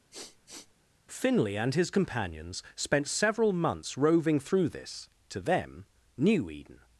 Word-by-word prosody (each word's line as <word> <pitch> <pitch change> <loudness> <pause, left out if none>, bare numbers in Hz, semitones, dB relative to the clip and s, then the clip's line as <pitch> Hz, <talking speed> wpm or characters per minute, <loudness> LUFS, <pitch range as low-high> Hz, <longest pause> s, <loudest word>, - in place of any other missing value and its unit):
Finley 215 - 0
and 130 +5 -1
his 175 0 +2
companions 95 - -3
spent 145 -1 0
several 215 +6 +2
months 155 - -3
roving 160 +1 +4
through 170 +2 +1
this, - - -12 0.2
to - - -8
them, 65 +1 -2 0.3
new - - +2
Eden. 75 -3 -17
145 Hz, 120 wpm, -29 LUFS, -, 0.3 s, roving